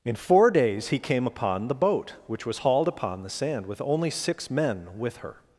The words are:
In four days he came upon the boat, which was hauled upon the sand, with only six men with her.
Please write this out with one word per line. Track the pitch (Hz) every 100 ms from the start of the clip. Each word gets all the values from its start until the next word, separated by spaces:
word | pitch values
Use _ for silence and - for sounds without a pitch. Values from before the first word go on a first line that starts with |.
In | -
four | 113 - 180 233
days | 175 120 101 -
he | 139
came | - 131 123
upon | - 104 92 117
the |
boat, | 135 185 165 - -
which | - 113
was | 117 110
hauled | 139 131 135
upon | 127 104 92
the | 95
sand, | - 143 131 95
with | 104
only | 139 156 165
six | - - 165 -
men | 127 151 95 87 98
with | 120 -
her. | 80 - _